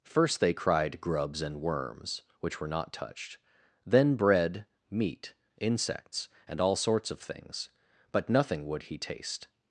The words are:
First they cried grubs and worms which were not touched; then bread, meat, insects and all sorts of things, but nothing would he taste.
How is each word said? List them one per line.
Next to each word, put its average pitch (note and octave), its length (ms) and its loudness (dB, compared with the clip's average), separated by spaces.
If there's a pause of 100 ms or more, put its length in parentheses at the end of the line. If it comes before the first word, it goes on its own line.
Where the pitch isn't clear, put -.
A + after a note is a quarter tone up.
First - 360 2
they F2 140 4
cried D#2 480 0
grubs D2+ 400 -2
and D2+ 200 -6
worms C#2+ 600 -4 (180)
which - 200 -4
were D#2 80 -6
not D#2 240 -4
touched; - 460 -12 (480)
then C3+ 300 6
bread, G2 500 4 (240)
meat, G2 440 -4 (260)
insects - 680 -4 (200)
and D#2+ 120 -8
all F#2+ 160 4
sorts A2 360 0
of - 80 -8
things, - 500 -12 (420)
but - 180 0
nothing A2+ 380 2
would D2 160 -6
he D#2 140 -10
taste. - 500 -10 (220)